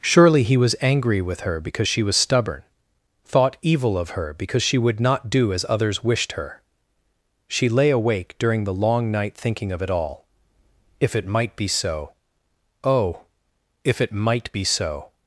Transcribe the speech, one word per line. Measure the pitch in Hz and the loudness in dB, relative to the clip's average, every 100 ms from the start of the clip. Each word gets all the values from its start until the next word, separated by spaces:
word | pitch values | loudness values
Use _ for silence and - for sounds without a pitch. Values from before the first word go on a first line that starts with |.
Surely | - 175 170 156 | 4 6 8 6
he | 113 131 | 4 4
was | 120 - | 4 2
angry | 131 139 120 101 | 0 2 2 0
with | 90 87 | -2 -4
her | - 82 | -4 -6
because | 78 - 107 | -6 -4 -2
she | - | 0
was | 101 92 | 0 0
stubborn, | - 131 104 73 _ _ _ _ _ _ | 2 0 0 -8 _ _ _ _ _ _
thought | _ 135 131 - | _ 2 2 0
evil | 165 160 127 92 | 0 2 0 -2
of | 85 | -4
her | - 78 | -6 -8
because | 78 95 123 | -8 -4 -2
she | - 131 | 0 2
would | 117 110 | 2 2
not | 123 135 110 | 0 0 0
do | 135 113 | 0 2
as | 92 - | 0 -2
others | 110 110 98 | 0 0 0
wished | 113 113 - | -2 -2 -2
her! | - 73 - _ _ _ _ _ _ _ _ _ | -8 -10 -14 _ _ _ _ _ _ _ _ _
She | - 123 | -2 0
lay | 120 147 | 4 4
awake | 131 113 101 90 - | 2 0 -2 -4 -2
during | 117 110 | 0 0
the | 101 | -2
long | 92 107 120 113 | 0 0 2 0
night | 107 104 - | -2 -4 -4
thinking | 120 107 101 | -4 -4 -4
of | 87 | -4
it | 95 | -2
all. | 90 76 - _ _ _ _ _ _ _ _ | -2 -4 -8 _ _ _ _ _ _ _ _
If | 135 | -2
it | 113 92 | -2 -2
might | 110 117 - | -2 -2 -4
be | 98 | -4
so! | - 92 78 73 _ _ _ _ _ _ _ | -2 -4 -6 -10 _ _ _ _ _ _ _
Oh; | 135 131 95 - _ _ _ _ _ _ | 0 2 0 -4 _ _ _ _ _ _
if | 139 - | -4 -2
it | 123 | -2
might | 101 110 120 - | 0 -2 -2 -4
be | 101 | -6
so! | 92 - 87 73 - _ | -4 -4 -4 -6 -12 _